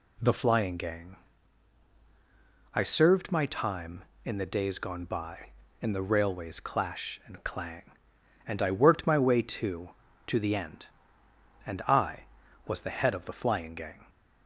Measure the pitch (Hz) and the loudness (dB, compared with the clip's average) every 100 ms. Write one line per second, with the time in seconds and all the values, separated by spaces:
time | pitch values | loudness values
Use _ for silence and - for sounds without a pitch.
0 | _ - 113 - 120 113 95 87 85 82 | _ 0 0 2 2 2 0 -4 -6 -8
1 | 87 95 _ _ _ _ _ _ _ _ | -14 -20 _ _ _ _ _ _ _ _
2 | _ _ _ _ _ _ - - 101 - | _ _ _ _ _ _ -6 -2 0 6
3 | 165 185 - 170 143 - 110 92 82 87 | 6 6 2 -2 -2 -2 -4 -4 -8 -12
4 | - - - 101 90 104 98 92 98 87 | -16 -12 -6 -4 -2 0 0 -2 -6 -6
5 | 87 87 82 85 - - - _ 113 95 | -6 -6 -6 -12 -16 -20 -20 _ -2 -2
6 | 95 107 101 90 82 - - 110 90 - | 2 2 2 -2 -8 -10 -4 -4 -4 -6
7 | - - - 92 - - 85 85 - - | -10 -12 -16 -10 -8 -8 -8 -12 -18 -20
8 | _ _ _ _ - 101 95 98 147 160 | _ _ _ _ -8 -2 0 6 6 6
9 | - 151 131 123 117 - 107 85 90 - | 2 4 6 4 2 -4 -4 -4 -10 -18
10 | _ _ - 120 104 104 80 - - _ | _ _ -2 0 2 -2 -4 -12 -20 _
11 | _ _ _ _ - - - 95 - 135 | _ _ _ _ -20 -14 -8 -4 2 2
12 | 107 - - - - - - - 90 - | 2 -8 -18 -20 -20 -18 -6 -4 -4 0
13 | 131 95 - - 123 101 82 82 78 - | 0 0 -8 -4 -2 -2 -4 -10 -12 -14
14 | - _ _ _ | -20 _ _ _